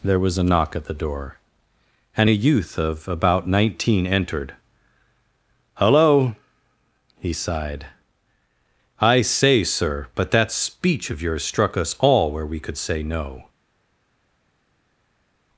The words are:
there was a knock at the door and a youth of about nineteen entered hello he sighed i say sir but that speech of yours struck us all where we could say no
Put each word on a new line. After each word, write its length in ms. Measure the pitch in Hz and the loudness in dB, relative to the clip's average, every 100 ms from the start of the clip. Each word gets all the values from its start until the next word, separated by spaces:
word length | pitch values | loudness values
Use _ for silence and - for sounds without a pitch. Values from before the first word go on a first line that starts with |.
there 160 | 98 95 | 0 0
was 180 | 95 87 | 0 0
a 60 | |
knock 320 | 90 87 78 | 2 2 0
at 100 | 85 | -4
the 80 | - | -8
door 460 | 73 78 69 67 - _ _ _ _ _ _ _ - | -6 -6 -6 -10 -16 _ _ _ _ _ _ _ 0
and 120 | 110 | 2
a 60 | |
youth 460 | 107 123 135 90 - | 4 2 2 -2 -4
of 300 | 80 78 - | -4 -4 -8
about 380 | 85 90 92 90 | 0 2 2 2
nineteen 600 | 98 107 87 - 101 90 | 2 2 0 0 0 2
entered 480 | 98 85 78 67 - _ _ _ _ _ _ _ _ _ _ _ | 0 -2 -6 -8 -14 _ _ _ _ _ _ _ _ _ _ _
hello 600 | - 101 143 160 143 127 107 _ _ _ _ _ _ _ _ | 0 4 6 6 4 2 -4 _ _ _ _ _ _ _ _
he 160 | 90 | -6
sighed 540 | 80 - 80 76 73 73 _ _ _ _ _ _ _ _ _ _ _ | -6 -4 -4 -6 -10 -14 _ _ _ _ _ _ _ _ _ _ _
i 200 | 110 127 | 4 4
say 420 | 107 - 135 127 | 2 2 4 4
sir 460 | 87 - 80 71 71 | 0 -2 -4 -4 -6
but 160 | - 95 | -6 0
that 200 | 113 110 | 2 0
speech 600 | - - _ 185 147 - | -4 -8 _ -2 -2 -4
of 100 | 78 | -6
yours 240 | 85 78 | -4 -4
struck 320 | - - 104 101 | -4 0 0 0
us 180 | 82 - | -6 0
all 320 | 139 123 78 | 2 4 2
where 160 | 78 78 | -4 -6
we 120 | 78 | -8
could 180 | - 76 | -8 -10
say 260 | - 80 | -6 -6
no 400 | 76 82 71 64 - _ _ _ _ _ _ _ _ _ _ _ _ _ _ _ _ _ _ _ _ | -4 -6 -6 -12 -20 _ _ _ _ _ _ _ _ _ _ _ _ _ _ _ _ _ _ _ _